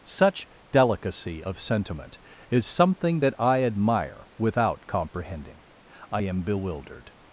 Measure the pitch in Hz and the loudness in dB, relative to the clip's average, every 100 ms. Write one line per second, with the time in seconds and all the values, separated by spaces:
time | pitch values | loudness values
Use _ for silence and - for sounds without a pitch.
0 | - - 196 - - - - 135 127 98 | -16 4 4 4 -16 -20 2 6 6 4
1 | 95 - 92 80 90 92 - 110 98 76 | -2 -6 -8 -6 -8 -6 0 0 0 -6
2 | 67 - - - - 123 - - 180 185 | -10 -20 -20 -20 0 0 0 2 2 4
3 | 170 165 135 - 117 131 127 101 104 113 | 0 2 0 2 2 2 2 2 2 2
4 | 73 - - - 113 120 110 76 - 98 | -2 -10 -20 -2 -2 2 0 -2 -4 -4
5 | 80 87 85 87 71 - - - - - | -4 -8 -8 -10 -12 -18 -20 -20 -20 -20
6 | - 107 98 92 90 101 95 76 67 65 | -8 -4 -2 -2 -2 -2 -2 -6 -10 -18
7 | - - - | -20 -20 -20